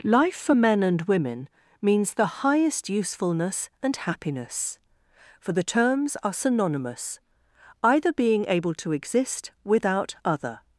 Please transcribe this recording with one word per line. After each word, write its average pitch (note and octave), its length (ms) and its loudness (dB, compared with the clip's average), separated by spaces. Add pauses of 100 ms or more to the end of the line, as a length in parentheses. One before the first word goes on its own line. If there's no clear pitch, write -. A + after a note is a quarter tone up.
Life C4 320 4
for - 200 2
men A3+ 280 4
and F3+ 200 2
women C3+ 480 -2 (320)
means G#3 320 2
the - 280 -2
highest D4 460 2
usefulness F3+ 800 -2 (140)
and C4 140 -2
happiness, - 800 -8 (640)
for - 140 -6
the F3 100 0
terms C4 580 0
are G3 120 -2
synonymous, D#3 880 -2 (640)
either D4 300 4
being A3+ 340 2
able E3+ 300 0
to - 160 -6
exist - 580 -2 (140)
without G3 500 0 (100)
other. C#3 400 -4 (140)